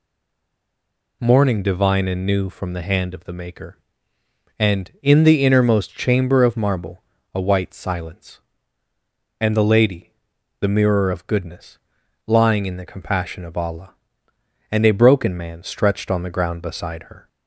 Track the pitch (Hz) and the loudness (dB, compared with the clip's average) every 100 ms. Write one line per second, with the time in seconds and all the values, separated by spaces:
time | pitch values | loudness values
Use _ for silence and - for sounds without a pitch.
0 | _ _ _ _ _ _ _ _ _ _ | _ _ _ _ _ _ _ _ _ _
1 | _ _ 120 127 139 107 98 90 98 98 | _ _ 2 4 4 2 -2 0 2 2
2 | 95 92 95 101 95 - 90 90 85 95 | 0 -2 -2 -2 -2 -6 -8 -6 -2 -2
3 | 90 87 - 90 90 - 90 - _ _ | -2 -8 -12 -12 -12 -14 -18 -18 _ _
4 | _ _ _ _ _ _ 107 98 92 _ | _ _ _ _ _ _ 0 0 -6 _
5 | 139 147 156 156 135 131 120 110 - - | 2 6 6 4 4 4 4 2 -2 -6
6 | - 127 127 131 123 113 104 92 87 90 | 0 0 2 2 2 0 -2 -2 -6 -14
7 | _ _ _ 98 92 98 90 - 107 87 | _ _ _ -6 0 0 -2 -10 -6 -6
8 | 82 - - - _ _ _ _ _ _ | -8 -14 -20 -20 _ _ _ _ _ _
9 | _ _ _ _ 110 107 107 110 107 87 | _ _ _ _ 0 2 4 4 2 -2
10 | _ _ _ _ _ _ 101 104 104 101 | _ _ _ _ _ _ -2 2 2 2
11 | 95 90 - 104 85 85 - _ _ _ | 0 -4 -4 -4 -4 -16 -20 _ _ _
12 | _ _ - 113 113 107 98 90 87 98 | _ _ 0 2 4 0 -4 -8 -12 -14
13 | - 98 87 - 85 85 85 82 92 _ | -4 -4 -4 -10 -8 -6 -6 -8 -16 _
14 | _ _ _ _ _ _ _ 107 110 101 | _ _ _ _ _ _ _ 0 2 6
15 | 120 139 101 90 85 82 - - 104 98 | 4 4 0 -6 -10 -12 -14 -2 0 0
16 | - 92 90 87 85 85 85 - 85 82 | -4 -4 -4 -4 -4 -4 -8 -8 -10 -10
17 | - - _ _ | -16 -20 _ _